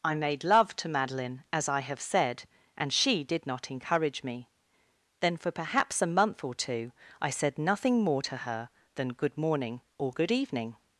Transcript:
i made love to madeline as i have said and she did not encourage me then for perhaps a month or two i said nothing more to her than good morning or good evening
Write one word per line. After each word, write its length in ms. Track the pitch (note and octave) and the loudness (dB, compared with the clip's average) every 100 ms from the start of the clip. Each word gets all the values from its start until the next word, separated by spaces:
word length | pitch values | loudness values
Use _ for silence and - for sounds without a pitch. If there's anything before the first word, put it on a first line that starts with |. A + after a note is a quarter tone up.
i 120 | D#3+ | 0
made 280 | D3+ D3 C#3+ | 0 0 -2
love 320 | D#3+ A3 A3 - | 6 6 6 -2
to 120 | E3 | -2
madeline 540 | D3 C3 C3 B2 C3 - | 0 0 -2 -6 -8 -4
as 160 | D#3+ D3 | -2 0
i 120 | C#3 | 0
have 200 | C3+ C#3+ | -2 -6
said 440 | - G3 C3+ B2 - _ _ | 0 2 2 -2 -14 _ _
and 160 | - C#3+ | -4 0
she 320 | - C4+ G3+ | 2 2 2
did 220 | C3+ E3 | 0 -2
not 240 | - B2+ - | -2 -6 -6
encourage 540 | C3 - E3+ D#3 - | -10 0 2 2 -2
me 260 | C3 B2 B2 _ _ _ _ _ _ _ | -6 -8 -12 _ _ _ _ _ _ _
then 180 | F3 E3+ | 0 0
for 140 | F3+ | -4
perhaps 500 | E3+ D#3+ B3+ - - | -4 0 0 2 0
a 60 | F3 | 2
month 360 | F3 G#3 - | 4 4 2
or 120 | C#3 | -8
two 380 | A#2+ - A#2+ A#2 _ - - | -6 -4 -4 -6 _ -20 -6
i 100 | D3 | -4
said 280 | - D3 C#3 | 0 -2 0
nothing 440 | D#3 G#3 C4 B3 | 0 2 2 4
more 200 | G3 C3+ | 4 0
to 180 | - B2+ B2 | -2 -8 -6
her 240 | A2+ A#2 _ _ | -6 -8 _ _
than 200 | - B2+ | -4 -4
good 220 | A#2+ D3 - | -2 -2 0
morning 460 | D#3+ D3+ A#2+ B2 _ - | 0 0 -2 -6 _ -6
or 160 | C3+ | -4
good 200 | B2+ E3+ | 0 0
evening 440 | B3 C4+ B2+ A2+ A2+ _ | 0 0 -2 -4 -8 _